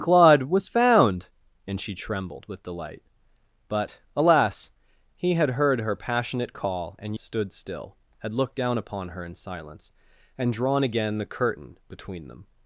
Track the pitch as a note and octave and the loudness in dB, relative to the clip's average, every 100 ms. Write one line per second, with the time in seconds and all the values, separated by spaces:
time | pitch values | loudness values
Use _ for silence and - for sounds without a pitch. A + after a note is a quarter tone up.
0 | D#3+ F3+ E3 D3 C3+ F#3+ - A#3 B3 A3+ | 6 8 10 8 6 0 0 2 6 6
1 | A#2 F#2 - _ _ _ - G2 - F#2 | 6 2 -8 _ _ _ -8 -8 -8 -10
2 | - G2+ F#2 - - F#2+ - F2 D#2 - | -6 -6 -8 -12 -12 -12 -10 -10 -10 -14
3 | _ _ _ _ _ _ _ G#2+ G2+ - | _ _ _ _ _ _ _ -4 -4 -8
4 | _ - E3 D#3 A2 - - _ _ _ | _ 2 4 6 4 -2 -18 _ _ _
5 | _ _ F3+ E3 D3 B2 D3 B2+ A2 G2+ | _ _ -2 0 0 2 0 0 -2 -4
6 | - A#2+ A#2+ B2 A#2+ - G2 F2+ E2+ F#2+ | -2 -4 -2 -6 -6 -6 -6 -6 -8 -10
7 | G#2+ G#2+ - A2+ G2 - - E2 A1+ _ | -10 -10 -6 -6 -6 -8 -10 -10 -12 _
8 | _ _ A2+ A2+ C3+ - B2 A#2+ - G2+ | _ _ -6 -4 -4 -4 -4 -4 -4 -8
9 | F2+ E2+ E2+ F2 - F2 D2+ D2+ - _ | -8 -10 -10 -12 -12 -12 -12 -16 -20 _
10 | _ _ _ - B2 A2 C3 C#3 C3 A2 | _ _ _ -4 -2 0 0 0 0 -2
11 | G#2+ G#2+ G#2 - A#2+ - C2+ - _ F#2 | -2 -4 -6 -2 -2 -2 -14 -20 _ -16
12 | - F#2 C2+ B1 F#2+ _ | -12 -12 -12 -18 -20 _